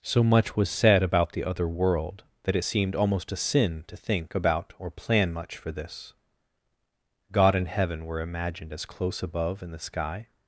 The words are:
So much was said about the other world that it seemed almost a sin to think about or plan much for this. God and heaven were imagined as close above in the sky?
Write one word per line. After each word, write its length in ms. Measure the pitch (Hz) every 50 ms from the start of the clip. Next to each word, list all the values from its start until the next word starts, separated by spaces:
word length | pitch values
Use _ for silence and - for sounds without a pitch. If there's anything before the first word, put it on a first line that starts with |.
So 220 | - - - 120 117
much 320 | 113 113 113 110 - -
was 140 | 110 101 -
said 340 | - - - 110 101 92 92
about 300 | 87 - 87 87 - -
the 100 | - -
other 240 | - 90 - 87
world 560 | 82 85 85 92 92 87 78 78 85 98 - _ _ _ _ -
that 120 | - 92
it 100 | 92
seemed 320 | - - - 104 98 95 95
almost 380 | - 104 101 98 92 - -
a 40 | 95
sin 480 | - - - - 143 117 90 80 80 80 -
to 80 | -
think 360 | - _ - 107 87 82 - -
about 380 | 92 87 87 80 82 - _ - _
or 120 | 92 90
plan 420 | - - - - 117 107 98 87
much 240 | 82 85 - - -
for 160 | - - 85
this. 420 | 78 - - - - - - - _ _ _ _ _ _ _ _ _ _ _ _ _ _ _ _ _ _ _ _ _ _ _ _
God 240 | 95 104 95 98 95
and 100 | 92 90
heaven 400 | 85 - 98 95 85 82 80 80
were 140 | 80 80 82
imagined 520 | 80 85 85 85 87 87 82 - 80 78
as 140 | 78 78 -
close 360 | - - - 92 92 92 -
above 400 | - 85 - 85 82 85 95 98
in 100 | 90 85
the 60 | 82 80
sky? 500 | - - - 82 78 78 82 104 113 _ _ _ _